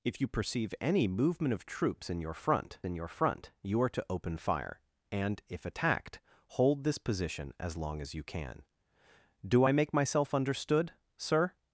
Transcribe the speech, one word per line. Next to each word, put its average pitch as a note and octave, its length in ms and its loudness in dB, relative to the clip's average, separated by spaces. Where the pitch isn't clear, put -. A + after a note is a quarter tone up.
If A#2+ 160 -2
you C3+ 80 2
perceive A2 540 -2
any D3+ 260 4
movement C3 460 2
of G2 120 -4
troops - 440 -2
in F2 120 -2
your D#2+ 120 -4
front - 500 0
in F2+ 120 -2
your E2 120 -6
front - 440 -2
you G2+ 200 2
are B2+ 80 2
to - 180 -4
open F2 300 -2
fire, B1 420 -2
and G2+ 380 -2
if - 180 -8
attacked - 540 -4
hold C#3 360 2
this D3 140 0
position F2 600 -4
as E2+ 180 -4
long D2+ 240 -4
as C#2+ 140 -8
you D#2 80 -6
can. C#2 400 -10
Do B2 180 6
I C3+ 100 6
make D3 220 2
myself C#3+ 400 2
understood, C#3+ 580 0
sir?" D#3+ 360 2